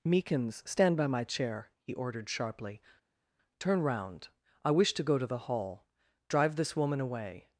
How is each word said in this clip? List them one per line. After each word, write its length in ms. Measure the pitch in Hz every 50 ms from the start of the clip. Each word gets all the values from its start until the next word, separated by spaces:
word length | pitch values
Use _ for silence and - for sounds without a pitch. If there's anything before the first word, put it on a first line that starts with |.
| _
"Meekins, 640 | 165 175 185 180 - 160 131 120 113 110 - _
stand 300 | - - - 190 180 170
by 80 | 156 147
my 180 | 139 131 120 120
chair," 460 | - - - 135 117 110 110 110 _ _ _ _
he 100 | - -
ordered 340 | - 127 123 113 117 107
sharply. 540 | - - - 123 113 107 - 113 101 104 - _ - _ _ _ _ _ _ _ _ _ _ _ _ _ _
"Turn 240 | - 185 196 185
round; 460 | 156 143 123 110 95 95 90 78 - - _ _ _ _ _ _
I 80 | - 147
wish 240 | 151 170 202 - -
to 80 | -
go 160 | 151 143 143 131
to 80 | 127
the 180 | 117 127 120 -
Hall. 420 | - 127 113 98 95 95 - _ _ _ _ _ _ _ _ _ _
Drive 280 | - 147 147 156 151
this 180 | 156 160 - -
woman 260 | 156 147 143 143 139
away." 480 | 135 123 123 117 107 95 90 - _ _ _